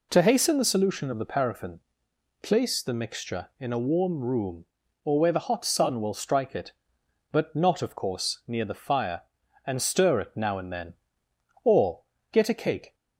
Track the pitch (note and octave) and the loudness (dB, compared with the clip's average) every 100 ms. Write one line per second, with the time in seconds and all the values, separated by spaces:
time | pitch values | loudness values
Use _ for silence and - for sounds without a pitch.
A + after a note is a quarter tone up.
0 | _ F3+ F3 C4 - C#4+ B3 G3 G3 - | _ 6 6 4 2 2 2 2 2 0
1 | C#3 A2+ - C#3+ B2 - F#2 E2+ _ _ | -6 -6 -4 -2 -2 -4 -10 -12 _ _
2 | _ _ _ _ - G#3+ B3 - - A#2 | _ _ _ _ 0 0 2 -4 -4 -4
3 | A2+ - - F2+ - _ B2+ A#2+ B2 E3 | -6 -8 -8 -8 -8 _ -6 -4 0 0
4 | F#3 D#3+ B2 B2+ G2 E2+ - _ _ _ | 0 -2 -2 -2 -4 -8 -18 _ _ _
5 | D3+ D3 E3+ D#3+ - A3+ - - D3+ A#2+ | -2 2 2 2 -2 -4 -2 0 0 0
6 | G#2+ G2+ - C#3 C3 F2 - _ _ _ | -4 -6 0 0 0 -10 -12 _ _ _
7 | _ _ _ D3+ - D3 F3+ D#3+ - - | _ _ _ -2 0 2 2 2 -6 -4
8 | B2 A2+ - - - A#2 G#2 G#2+ - C#3 | -6 -4 -6 -6 -6 -4 -4 -8 -2 -2
9 | G2 E2+ _ _ _ _ - C3 - - | 0 -6 _ _ _ _ -6 -4 -2 2
10 | F#3 A#2+ F2 A2+ A2 G2 F#2 F2+ E2+ - | 4 4 -2 -4 -4 -4 -6 -10 -10 -16
11 | _ _ _ _ _ _ B3 F#3+ F#2+ E2 | _ _ _ _ _ _ 4 4 4 -4
12 | _ _ _ A3 G#3+ A3 - F#2+ - _ | _ _ _ 0 2 -2 -4 -4 -10 _
13 | _ | _